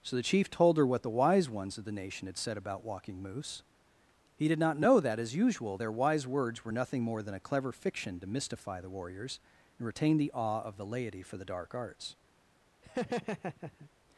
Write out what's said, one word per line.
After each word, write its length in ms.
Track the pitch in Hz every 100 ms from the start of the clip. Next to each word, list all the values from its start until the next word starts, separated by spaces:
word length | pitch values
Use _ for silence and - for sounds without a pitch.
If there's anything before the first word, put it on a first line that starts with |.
So 120 | -
the 80 | 127
chief 260 | 117 196 190
told 280 | - 170 156
her 80 |
what 180 | 131 123
the 60 | 123
wise 400 | 113 143 196 147
ones 280 | 107 95 95
of 80 |
the 60 | 104
nation 340 | 104 95 -
had 120 | 95 90
said 200 | - 104
about 260 | 98 98
Walking 380 | 113 95 - 92
Moose. 420 | 98 110 - - _ _ _ _ _ _ _
He 120 | _ 151
did 120 | 160
not 200 | 160 151
know 200 | 202 254
that, 200 | 131 110
as 160 | 117
usual, 420 | 143 247 196 110
their 160 | 98 113
wise 360 | 110 139 156 127
words 380 | 139 120 117
were 80 | 113
nothing 300 | 113 123 135
more 220 | 113 110
than 100 | 104
a 60 | 95
clever 320 | - 139 131
fiction 480 | - 196 - - 87
to 80 | 95
mystify 540 | 127 - 113 - 90
the 80 | 92
warriors 500 | 95 90 92 131 - _ _ _ _
and 80 | 117
retain 320 | - 151 156
the 120 | 147
awe 300 | 131 113 110
of 160 | 110 101
the 80 |
laity 380 | 101 123 117 98
for 140 | 92 95
the 80 |
dark 300 | 95 90 85
arts. 440 | 123 113 - - - _ _ _ _ _ _ - 254 - 233 - 196 175 - 151 _ 147 _ _